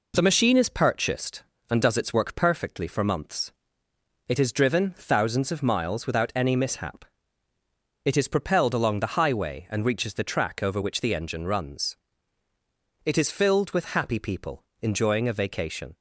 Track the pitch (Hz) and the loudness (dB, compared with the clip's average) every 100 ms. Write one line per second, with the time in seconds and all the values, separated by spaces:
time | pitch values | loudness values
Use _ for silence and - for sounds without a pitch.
0 | _ - 180 - 233 254 240 - 147 - | _ 2 4 4 6 6 2 2 2 2
1 | - - - - _ _ _ 117 120 113 | -4 -4 -6 -12 _ _ _ 2 2 2
2 | - 117 104 - 175 170 90 - 85 - | 0 0 0 0 0 0 -6 -6 -6 -2
3 | 101 87 73 - - _ _ _ _ _ | 0 -2 -6 -8 -10 _ _ _ _ _
4 | _ _ - 127 127 - 135 165 196 - | _ _ -4 0 0 2 2 4 0 -6
5 | - 113 113 123 135 156 131 101 82 110 | 0 2 2 0 -2 -2 0 0 -2 -4
6 | - 117 117 127 127 127 131 - 80 - | -2 -2 0 0 2 2 0 -4 -8 -12
7 | - _ _ _ _ _ _ _ _ _ | -20 _ _ _ _ _ _ _ _ _
8 | 139 143 127 156 - 190 127 120 113 104 | 0 0 0 -2 2 2 2 2 2 0
9 | 110 - 160 113 82 69 85 107 113 113 | -2 0 0 0 -4 -6 -6 0 0 0
10 | 113 - 107 - 101 - 98 98 95 - | -4 -6 -4 -2 -4 -2 -2 -2 -4 -2
11 | 120 87 82 82 87 101 73 69 - - | -2 -2 -4 -6 -4 -4 -4 -6 -8 -8
12 | _ _ _ _ _ _ _ _ _ _ | _ _ _ _ _ _ _ _ _ _
13 | - 151 147 - 202 196 196 180 - 175 | -2 0 -2 2 2 4 2 -4 -2 -4
14 | - 110 - 92 - - _ _ 113 98 | -2 -4 -4 -6 -8 -12 _ _ -2 0
15 | 110 107 120 107 101 - 82 - 67 - | 2 2 0 -2 -4 -2 -4 -6 -12 -14